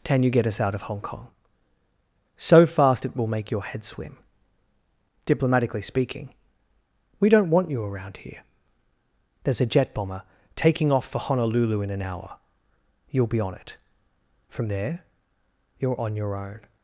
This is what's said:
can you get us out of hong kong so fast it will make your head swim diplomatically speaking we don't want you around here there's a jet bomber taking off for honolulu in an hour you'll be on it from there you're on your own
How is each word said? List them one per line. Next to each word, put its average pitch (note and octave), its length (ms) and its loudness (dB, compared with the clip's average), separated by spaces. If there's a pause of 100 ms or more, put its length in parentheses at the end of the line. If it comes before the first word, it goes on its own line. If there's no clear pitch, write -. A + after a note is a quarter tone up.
can C3 200 2
you B2+ 80 4
get A#2 160 2
us G#2 120 -4
out G2+ 140 0
of G#2 100 -8
hong G#2 180 -8
kong - 260 -12 (1080)
so E3 300 8
fast C3+ 400 2
it B2+ 140 -6
will A2 180 -2
make G#2+ 160 -8
your G#2 120 -4
head - 200 -10
swim - 340 -12 (1080)
diplomatically B2+ 560 0
speaking - 520 -4 (840)
we G3+ 80 4
don't G3+ 220 6
want E3+ 200 4
you A#2+ 140 -4
around F#2+ 340 -8
here - 260 -16 (1000)
there's C3+ 180 0
a B2+ 40 4
jet C3 280 2
bomber F#2+ 300 -8 (320)
taking D#3 340 2
off C3+ 160 2
for - 140 -6
honolulu A#2 600 0
in G2+ 80 -4
an G2 120 -6
hour F#2 380 -8 (720)
you'll A#2+ 240 0
be A2+ 60 0
on F#2+ 160 -4
it - 220 -20 (680)
from A#2 200 -6
there G#2 360 -4 (760)
you're B2+ 200 -2
on G#2+ 200 -4
your G#2 180 -4
own G2 300 -10 (180)